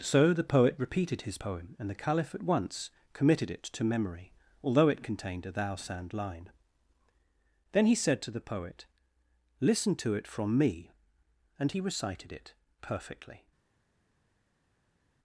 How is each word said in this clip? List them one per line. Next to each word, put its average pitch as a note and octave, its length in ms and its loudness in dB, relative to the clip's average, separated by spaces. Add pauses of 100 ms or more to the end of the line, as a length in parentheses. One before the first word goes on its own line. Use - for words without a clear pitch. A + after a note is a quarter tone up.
So D#3 320 4
the E3 100 0
poet C3 340 4
repeated E3+ 440 -2
his - 160 -8
poem, F2 440 -8
and G2+ 120 -4
the G2 40 -6
caliph D#3 380 -2
at - 100 -10
once D#3+ 480 -2 (220)
committed C#3+ 380 4
it - 140 -10
to - 180 -6
memory, G2+ 500 -2 (300)
although C#3 240 6
it - 160 2
contained F#2 420 -6
a F#2+ 60 -8
thou G2+ 240 -2
sand F2+ 380 -8
line. F#2 380 -8 (1200)
Then G#3+ 120 6
he A3+ 100 6
said C#3+ 280 2
to - 80 -10
the A2+ 100 -6
poet: F2 460 -10 (720)
"Listen G3 380 2
to G#2+ 180 0
it - 120 -4
from G#2+ 300 0
me," G#2 360 0 (680)
and C#3+ 140 0
he F#3+ 100 -4
recited A2 500 -6
it - 220 -16 (300)
perfectly. - 640 -10 (1800)